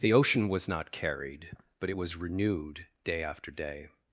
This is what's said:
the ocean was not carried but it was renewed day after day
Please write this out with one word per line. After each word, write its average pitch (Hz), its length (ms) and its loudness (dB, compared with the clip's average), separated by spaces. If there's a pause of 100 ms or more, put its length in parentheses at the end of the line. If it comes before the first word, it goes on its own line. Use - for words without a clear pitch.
the 110 120 6
ocean 120 360 6
was 95 180 0
not 82 240 -4
carried 71 600 -6 (280)
but 92 120 -2
it 95 60 -2
was 87 200 -4
renewed 87 720 -2 (160)
day 85 180 -2
after 76 300 -8
day 73 380 -8 (240)